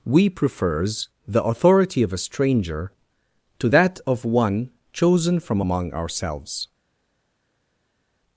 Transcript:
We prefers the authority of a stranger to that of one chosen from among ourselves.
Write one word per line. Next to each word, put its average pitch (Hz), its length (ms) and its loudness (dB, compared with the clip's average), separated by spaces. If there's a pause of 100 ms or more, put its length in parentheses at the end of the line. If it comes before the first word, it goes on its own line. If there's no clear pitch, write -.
We 175 240 4
prefers 101 800 -4 (180)
the 107 160 0
authority 180 600 2
of 92 80 -2
a 90 60 -6
stranger 95 760 -2 (680)
to 123 100 0
that 180 380 2
of 127 180 -2
one 117 460 0 (220)
chosen 175 480 0
from 104 200 -2
among 90 360 -2
ourselves. 80 760 -8 (1700)